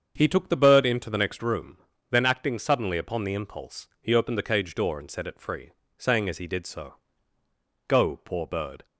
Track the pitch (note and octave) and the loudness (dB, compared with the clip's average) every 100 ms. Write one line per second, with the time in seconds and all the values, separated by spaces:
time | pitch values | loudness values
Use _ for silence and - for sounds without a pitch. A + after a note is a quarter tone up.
0 | _ - D3+ F#3 - C#3+ C#3 C#3 B2+ A#2+ | _ 0 2 2 0 4 8 8 6 -2
1 | - G#2+ G2+ - A#2 G2+ C2+ - _ _ | -2 -2 -2 -2 -4 -4 -6 -20 _ _
2 | _ B2 B2+ C3 C#3 A#2 - C3+ G#2 E2+ | _ 2 2 0 -4 -4 0 0 0 -2
3 | - A#2 G2 G2+ G#2 D2+ B1+ - - _ | -2 -4 -2 -4 -6 -10 -12 -16 -20 _
4 | - A#2 A2+ A2+ - G#2+ F2+ - F#2+ D2 | 0 0 2 -4 -2 -2 -2 -2 -2 -4
5 | D2 - E2+ - - D#2+ C2 _ _ _ | -8 -8 -8 -10 -10 -10 -12 _ _ _
6 | - A#2 G2 E2 E2+ F#2 - - C#2+ - | 0 0 0 -6 -6 -6 -6 -12 -14 -18
7 | _ _ _ _ _ _ _ _ - C3+ | _ _ _ _ _ _ _ _ 2 2
8 | F#2+ - - F2+ D#2+ E2+ C#2+ C2+ - | 2 -2 -6 -6 -4 -4 -6 -10 -20